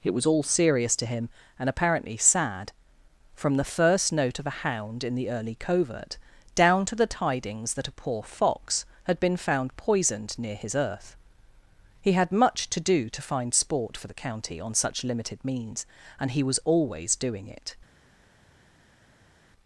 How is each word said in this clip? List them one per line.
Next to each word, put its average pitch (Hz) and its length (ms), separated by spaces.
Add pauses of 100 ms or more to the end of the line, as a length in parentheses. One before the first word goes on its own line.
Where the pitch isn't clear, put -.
It 98 100
was 123 120
all 156 180
serious 139 540
to - 80
him, 117 240 (300)
and 131 100
apparently 135 480
sad, 107 540 (640)
from 139 220
the 139 60
first 175 480
note 139 280
of 147 80
a 139 100
hound 113 460
in 123 120
the 123 140
early 113 260
covert, - 640 (380)
down 185 300
to 220 100
the 220 120
tidings 120 680
that 135 120
a 135 60
poor 113 300
fox - 600 (180)
had 175 160
been 180 180
found 135 400
poisoned 135 600
near 110 180
his 107 200
earth. 117 400 (840)
He 196 140
had 180 180
much 226 400
to - 80
do 160 300
to - 120
find 123 320
sport 123 420
for - 120
the - 60
county 110 460
on 110 140
such - 300
limited 117 400
means, 123 420 (340)
and 131 120
he 139 120
was 131 160
always 127 560
doing 107 320
it. - 280 (1900)